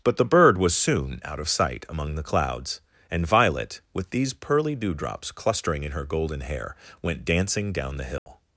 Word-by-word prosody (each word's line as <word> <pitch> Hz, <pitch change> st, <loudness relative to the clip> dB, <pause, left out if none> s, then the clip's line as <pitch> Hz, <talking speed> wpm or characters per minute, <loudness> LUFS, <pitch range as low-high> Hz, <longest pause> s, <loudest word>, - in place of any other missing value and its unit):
But 120 Hz, -, +2 dB
the 125 Hz, -, +4 dB
bird 165 Hz, -, +8 dB
was 90 Hz, -2 st, +3 dB
soon 65 Hz, -7 st, +1 dB
out -, -, -8 dB
of -, -, -6 dB
sight -, -, +1 dB
among 75 Hz, -2 st, -6 dB
the 80 Hz, -, -5 dB
clouds, 65 Hz, -3 st, -2 dB, 0.3 s
and 85 Hz, 0 st, -1 dB
Violet, -, -, +3 dB
with 95 Hz, 0 st, -6 dB
these 130 Hz, +1 st, 0 dB
pearly 150 Hz, +2 st, 0 dB
dewdrops 95 Hz, -, -5 dB
clustering 75 Hz, -4 st, -1 dB
in 75 Hz, -, -6 dB
her 70 Hz, -, -6 dB
golden 80 Hz, -1 st, -3 dB
hair, 65 Hz, 0 st, -8 dB, 0.3 s
went -, -, -4 dB
dancing 100 Hz, +4 st, +1 dB
down 70 Hz, -5 st, -5 dB
the 65 Hz, -, -7 dB
hill. 65 Hz, -, -10 dB
80 Hz, 190 wpm, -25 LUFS, 70-100 Hz, 0.3 s, bird